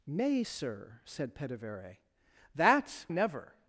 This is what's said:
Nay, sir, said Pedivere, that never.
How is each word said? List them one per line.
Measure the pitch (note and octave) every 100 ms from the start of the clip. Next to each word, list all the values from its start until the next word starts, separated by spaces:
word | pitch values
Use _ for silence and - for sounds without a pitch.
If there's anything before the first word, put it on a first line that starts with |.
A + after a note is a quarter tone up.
| -
Nay, | D#3 C4+ C4+
sir, | A3+ - C3+ G2+ G#2+ A2+
said | - - C3
Pedivere, | - C#3 A#2+ A2 G#2 F#2+ F#2 _ _ _ _ -
that | C#3+ F3+ C#4 - - -
never. | E3+ G#3+ C#3+ - -